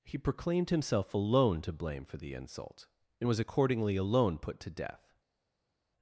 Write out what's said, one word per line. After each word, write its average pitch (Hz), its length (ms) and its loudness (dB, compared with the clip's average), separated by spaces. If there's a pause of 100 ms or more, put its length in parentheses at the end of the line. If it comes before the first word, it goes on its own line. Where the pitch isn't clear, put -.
He - 140 -8
proclaimed 175 540 -2
himself 135 420 0
alone 104 480 4
to 85 120 -6
blame 73 320 -6
for - 120 -12
the 71 160 -10
insult, - 540 -12 (320)
and 120 80 0
was 113 140 2
accordingly 113 580 2
alone 98 400 4
put - 240 -10
to 95 100 -10
death. - 440 -10 (880)